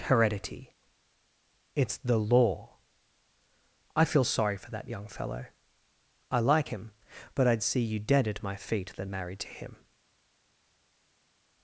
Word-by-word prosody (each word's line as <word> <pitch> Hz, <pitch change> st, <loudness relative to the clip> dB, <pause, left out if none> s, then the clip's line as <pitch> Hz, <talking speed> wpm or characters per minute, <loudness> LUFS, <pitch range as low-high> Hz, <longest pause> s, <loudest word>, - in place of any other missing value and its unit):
"Heredity" 110 Hz, -7 st, +1 dB, 1.0 s
"It's -, -, +1 dB
the 120 Hz, -2 st, +1 dB
law! 110 Hz, -2 st, +3 dB, 1.2 s
I 160 Hz, -, +7 dB
feel 155 Hz, -4 st, +4 dB
sorry 105 Hz, -4 st, +1 dB
for 110 Hz, +6 st, -16 dB
that 110 Hz, +3 st, -8 dB
young 105 Hz, -3 st, -7 dB
fellow. 60 Hz, -, -7 dB, 0.9 s
I 125 Hz, -, +3 dB
like 145 Hz, +5 st, +4 dB
him, 110 Hz, +1 st, -8 dB, 0.4 s
but 130 Hz, -2 st, +4 dB
I'd 115 Hz, -1 st, +3 dB
see 120 Hz, +1 st, +2 dB
you 110 Hz, -2 st, -2 dB
dead 130 Hz, +2 st, +3 dB
at 105 Hz, -, -4 dB
my 100 Hz, 0 st, -4 dB
feet 95 Hz, -2 st, -4 dB
than 95 Hz, +1 st, -7 dB
married 95 Hz, 0 st, -6 dB
to -, -, -6 dB
him." -, -, -13 dB
110 Hz, 135 wpm, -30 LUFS, 100-125 Hz, 1.2 s, I